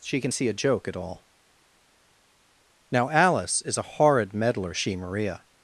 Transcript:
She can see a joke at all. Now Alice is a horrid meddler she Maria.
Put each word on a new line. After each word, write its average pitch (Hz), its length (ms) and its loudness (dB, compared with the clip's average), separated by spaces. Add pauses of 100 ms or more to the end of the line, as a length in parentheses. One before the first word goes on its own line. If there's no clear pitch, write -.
She - 180 -4
can 127 120 -2
see 120 180 -2
a 104 60 -2
joke 117 340 0
at 92 80 -8
all. 90 300 -10 (1700)
Now 127 180 2
Alice 156 520 2
is - 160 -4
a 107 60 -4
horrid 131 500 4
meddler 104 400 0
she 101 220 -4
Maria. 92 480 -6 (200)